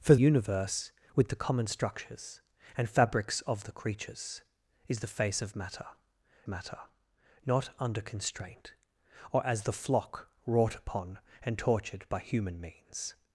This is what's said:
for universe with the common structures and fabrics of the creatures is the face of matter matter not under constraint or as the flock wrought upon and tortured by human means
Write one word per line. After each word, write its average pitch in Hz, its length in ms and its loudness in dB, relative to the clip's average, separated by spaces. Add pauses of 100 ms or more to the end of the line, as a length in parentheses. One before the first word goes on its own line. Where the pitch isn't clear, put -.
for 151 140 10
universe 110 760 4 (240)
with - 120 4
the - 140 -6
common 120 240 0
structures - 760 -6 (340)
and 113 140 0
fabrics 117 560 4
of 110 180 -2
the - 80 -12
creatures - 720 -8 (440)
is 117 140 -4
the - 140 -8
face 101 260 0
of 107 160 -8
matter 92 300 -10 (640)
matter - 300 -8 (640)
not 131 240 2 (100)
under 113 220 -2
constraint - 720 -10 (580)
or - 140 2
as 117 200 -2
the - 120 -2
flock - 540 -2 (160)
wrought 117 280 4
upon 92 440 -8 (240)
and 113 160 -2
tortured 104 500 0
by 92 120 -2
human 92 380 -2
means - 540 -12 (220)